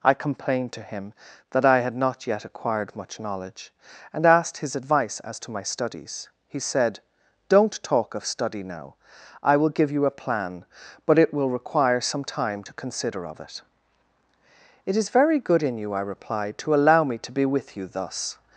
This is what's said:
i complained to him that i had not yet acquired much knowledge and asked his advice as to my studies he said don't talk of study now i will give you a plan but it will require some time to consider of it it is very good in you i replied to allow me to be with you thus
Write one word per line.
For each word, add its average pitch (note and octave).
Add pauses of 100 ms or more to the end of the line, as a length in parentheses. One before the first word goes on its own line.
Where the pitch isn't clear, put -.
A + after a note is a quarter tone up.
i C#3
complained C3
to A#2
him G#2 (380)
that C3
i C3
had A#2+
not B2+
yet G#2+
acquired G#2+
much G2
knowledge F#2+ (400)
and D#3+
asked E3+
his C#3+
advice C3+
as A2
to -
my G#2
studies - (200)
he C#3+
said A#2 (500)
don't G#3
talk A#2+
of G#2+
study G#2+
now E2 (480)
i D3
will D#3
give D3+
you C#3+
a C#3
plan F#2 (400)
but D3+
it E3
will C3+
require B2
some C#3+
time G#2+
to -
consider G#2
of D#2
it - (1200)
it F#3+
is G#3+
very D4
good E3
in B2
you G#2
i G2
replied G#2
to D3+
allow D#3
me A#2+
to -
be C3+
with C3+
you F#2+
thus - (180)